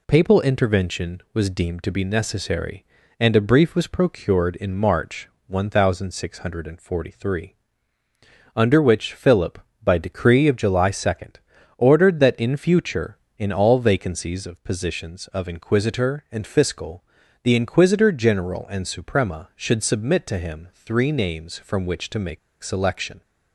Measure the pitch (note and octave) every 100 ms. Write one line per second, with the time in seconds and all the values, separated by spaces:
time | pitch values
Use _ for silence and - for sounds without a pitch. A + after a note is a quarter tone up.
0 | - D3 F3 G#3 C3+ C3 B2 G#2 F#2 -
1 | F2 F2+ _ A2+ G2 F#2 F2 E2+ - F#2+
2 | F#2+ A2 G#2+ G2 - E2+ E2 - _ _
3 | _ _ A#2 G#2+ G#2 B2+ E3+ F3 - -
4 | F3+ - - F#2+ F2 F2+ G2 F#2+ G#2+ E2
5 | - - - _ _ F#2+ G2+ G#2 F#2+ F#2
6 | F#2+ - E2+ - F2+ F2 D#2+ F2 _ F2
7 | E2 _ G2 F2+ - _ _ _ _ _
8 | _ _ _ _ _ - A2+ D3+ C#3 A2
9 | - - C#3+ A2 D#2+ - _ _ - F2+
10 | F2+ - B2 B2 D3+ B2 G#2+ F#2 F#2 -
11 | G2+ - - _ _ _ _ _ B2 D#3
12 | F#3+ D#3+ C3 A2+ A#2 C#3+ - F3 - F2+
13 | D#2 - _ _ G2+ F#2+ G#2+ B2+ A#2 G2
14 | F#2+ E2+ E2+ F#2 F2+ F2+ - F2+ F2+ -
15 | E2 F2 - F#2+ F#2 E2+ - G#2 A2 A2+
16 | B2+ D3 _ A2+ - - C3+ - D#2+ F2+
17 | _ _ _ _ B2 A#2+ A#2 - F3+ G3+
18 | A3 C#3+ A2+ G2 F2+ F2+ - G2 F2+ -
19 | - C#3+ A2+ D#2 - _ - A#2 - A2+
20 | A2+ F3+ - F#2+ F2 D#2 E2 _ - A2+
21 | C3+ D3+ F#2 D#2+ E2 - _ G2+ F2+ E2+
22 | - A2 F2+ D#2 _ _ - G2 F#2+ -
23 | - - _ _ _